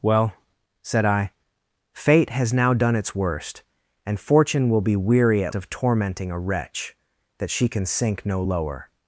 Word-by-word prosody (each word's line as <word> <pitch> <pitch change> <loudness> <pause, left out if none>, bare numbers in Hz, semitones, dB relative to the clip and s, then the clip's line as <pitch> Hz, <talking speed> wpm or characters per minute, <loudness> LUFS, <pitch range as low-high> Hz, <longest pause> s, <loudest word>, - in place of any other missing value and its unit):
"Well," 110 -1 +2 0.5
said 110 -1 0
I, 100 -2 +1 0.6
"Fate 155 +2 +4
has 125 -1 -1
now 125 0 +4
done 120 -1 +2
its 105 -3 -3
worst, 90 -6 -4 0.4
and 105 0 -4
Fortune 145 +1 +3
will 110 -1 +3
be 105 +1 +1
weary 110 +1 +3
at 95 - -5
of 95 -1 -6
tormenting 100 -7 -2
a 85 - -6
wretch 90 0 -5 0.4
that - - -5
she 120 - +1
can 105 -4 -4
sink 105 +2 -1
no 95 -2 -2
lower! 80 -8 -4
105 Hz, 165 wpm, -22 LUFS, 95-120 Hz, 0.6 s, Fate